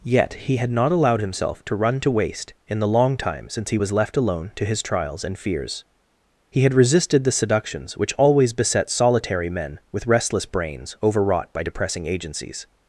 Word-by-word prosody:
Yet 125 +1 +2
he 135 -2 +1
had 125 0 -2
not 120 +5 +2
allowed 120 -11 +3
himself 95 -3 -4
to - - -3
run 115 +5 +1
to 140 0 +1
waste 110 -4 -3
in 105 +1 -4
the 105 - +1
long 125 +5 +3
time 105 - -5
since 110 -4 -6
he 110 - +1
was 100 -1 -1
left 105 0 0
alone 100 - -1
to - - -3
his 110 0 -1
trials - - -4
and - - -7
fears. - - -5 0.6
He 130 - 0
had 135 0 +4
resisted 140 +2 +5
the 130 - +3
seductions 110 -2 -1
which - - -1
always 140 -3 +5
beset 120 -1 +1
solitary 110 -8 +2
men 85 -5 -7
with - - -7
restless - - +2
brains 75 -7 -6
overwrought 105 -2 +1
by - - -4
depressing - - -4
agencies. 85 -4 -7
115 Hz, 190 wpm, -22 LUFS, 100-130 Hz, 0.6 s, resisted